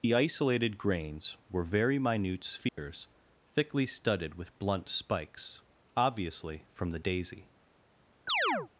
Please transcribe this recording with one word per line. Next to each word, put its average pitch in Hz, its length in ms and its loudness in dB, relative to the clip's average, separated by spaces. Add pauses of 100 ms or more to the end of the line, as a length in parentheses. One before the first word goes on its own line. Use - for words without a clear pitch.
The 117 140 4
isolated 120 640 2
grains 78 580 -2 (100)
were 90 160 0
very 107 360 2
minute 104 440 0
spheres - 640 -6 (380)
thickly - 400 0
studded 85 480 0
with 87 240 -12
blunt 98 320 0
spikes, - 720 -4 (340)
obviously 90 800 0
from 90 160 -2
the 82 100 -4
daisy. 92 520 -4 (1300)